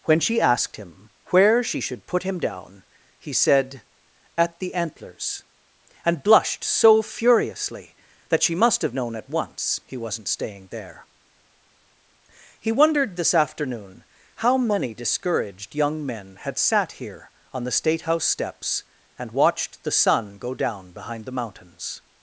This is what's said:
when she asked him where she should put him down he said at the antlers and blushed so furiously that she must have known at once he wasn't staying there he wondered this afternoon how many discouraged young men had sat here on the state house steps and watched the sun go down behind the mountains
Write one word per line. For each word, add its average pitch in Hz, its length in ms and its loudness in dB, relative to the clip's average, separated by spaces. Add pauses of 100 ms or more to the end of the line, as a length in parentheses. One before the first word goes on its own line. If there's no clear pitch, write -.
when 156 140 4
she 226 220 0
asked - 360 2
him 98 340 -16 (160)
where 214 360 6
she 156 160 -4
should - 280 -8
put 180 160 0
him 185 160 -4
down 98 440 -6 (360)
he 147 140 -10
said 131 500 2 (520)
at 175 240 0
the 185 140 -6
antlers 151 680 -6 (600)
and 170 200 0
blushed - 400 4
so 220 400 6
furiously 147 920 -2 (340)
that 160 140 2
she 165 120 0
must 220 260 2
have 131 120 0
known 120 240 -2
at 107 120 -10
once - 580 -4
he 135 100 -8
wasn't 110 320 -6
staying 98 400 -6
there 98 360 -10 (1600)
he 220 100 -2
wondered 277 460 4
this 175 180 0
afternoon 127 720 -2 (320)
how 254 200 2
many 202 380 0
discouraged 117 800 -4
young 147 300 0
men 98 360 -8
had 139 160 -6
sat - 360 0
here 98 380 -10 (220)
on 123 120 -2
the 123 60 -4
state 156 320 0
house 165 220 0
steps - 600 -4 (320)
and 117 160 -8
watched 151 500 0
the 147 80 -2
sun 110 460 0
go 123 180 -6
down 104 380 -4
behind 107 320 -10
the 123 80 -8
mountains 107 680 -8 (220)